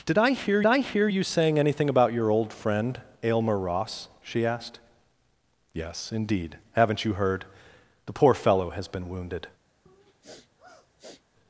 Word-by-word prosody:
'Did 160 - 0
I 235 +5 +6
hear 205 -5 +1
I 240 +5 +6
hear 210 -5 +1
you 190 -3 +1
saying 160 -3 +2
anything 145 0 +2
about 125 -4 +4
your 115 -2 0
old 110 0 +1
friend, 115 +3 -3 0.2
Aylmer 115 -2 +1
Ross?' 90 -2 -4 0.2
she 115 0 -2
asked. 115 0 -5 0.9
'Yes, 80 +4 -8
indeed. 105 -9 -4 0.2
Haven't 115 -2 +3
you 110 -2 -1
heard? 95 -1 -2 0.6
The - - -11
poor - - +6
fellow 95 -3 +1
has 95 +3 -9
been 95 -3 -9
wounded. 90 -1 -9
115 Hz, 140 wpm, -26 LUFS, 95-145 Hz, 0.9 s, I